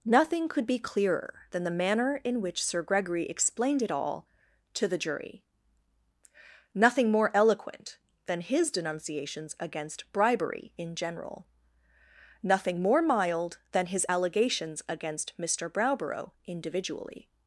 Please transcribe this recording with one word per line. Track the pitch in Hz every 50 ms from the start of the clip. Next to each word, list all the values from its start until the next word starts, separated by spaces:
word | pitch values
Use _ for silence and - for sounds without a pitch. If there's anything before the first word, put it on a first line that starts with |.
| _
Nothing | 226 226 269 320 320 339 339 330 320
could | - 302 233
be | 226 254 240
clearer | - - - 208 202 190 170 - - - - - - _
than | - 180 175
the | 170 170 175
manner | 180 190 214 226 240 269 285 - -
in | 240 247 240
which | 196 180 - - -
Sir | - - 170
Gregory | 160 - 196 202 196 180 175 170 165
explained | - - - - - - - 240 269 294 277 233
it | -
all | - 139 - 147 - 165 - _ _ _ _ _ _ _ _ _ _
to | - 226
the | 185 180
jury; | 160 - 165 147 - - - - - _ _ _ _ _ _ _ _ _ _ _ _ _ _ _ _ _ - _ - - - - - _ _ _
nothing | 190 214 247 247 285 247 220
more | 214 214 220 208 -
eloquent | 202 214 226 208 208 - - - - - - - _ _ _ _ _ _
than | - 175 175
his | 170 180 247 330 339 -
denunciations | - 185 165 160 156 156 - - 156 147 139 147 - 156 156 151 - -
against | 175 156 - 156 151 156 - - - _
bribery | - 196 208 233 247 208 160 - - - - - _ -
in | 170 165 170
general; | - 175 165 170 - - - - - - _ _ _ _ _ _ _ _ _ _ _ _ _ _ - - - - _
nothing | - 185 190 190 - 180 180 175
more | 180 196 247 320
mild | 330 320 254 214 185 175 170 165 170 170 - _ _ _
than | - 190 185 175
his | 190 185 170
allegations | - 180 180 180 175 160 208 233 254 - - 165 160 156 - - -
against | 165 160 - 160 156 151 - - -
Mister | - 170 165 - - 170 170
Browborough | - 196 220 269 277 214 165 143 - - - - _ _ _
individually. | - 175 170 160 165 143 185 175 - 147 - - - - - - _ _ _ _